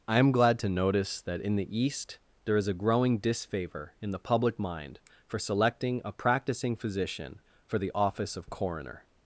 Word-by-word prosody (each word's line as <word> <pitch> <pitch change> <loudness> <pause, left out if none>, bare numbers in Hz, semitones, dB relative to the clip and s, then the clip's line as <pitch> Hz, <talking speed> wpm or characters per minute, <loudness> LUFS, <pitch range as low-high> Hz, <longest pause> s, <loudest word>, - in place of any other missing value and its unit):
I 110 +1 +3
am 135 +2 +8
glad 120 -2 +6
to 105 - -1
notice 95 +1 +1
that 90 -1 -5
in 105 +1 0
the 100 +3 -3
East 135 +3 -2 0.3
there 105 - +3
is 105 -1 +1
a 100 - +1
growing 115 +5 +3
disfavor 100 -8 -3
in 105 - -5
the 95 -1 -4
public 115 +4 +2
mind 85 -9 -7 0.3
for - - -4
selecting 120 +4 +1
a 105 - -6
practicing 125 +1 +1
physician 100 -5 -5 0.3
for - - 0
the 95 -3 -3
office 100 -1 0
of - - -11
coroner. 80 -9 -6
105 Hz, 180 wpm, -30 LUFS, 95-120 Hz, 0.3 s, am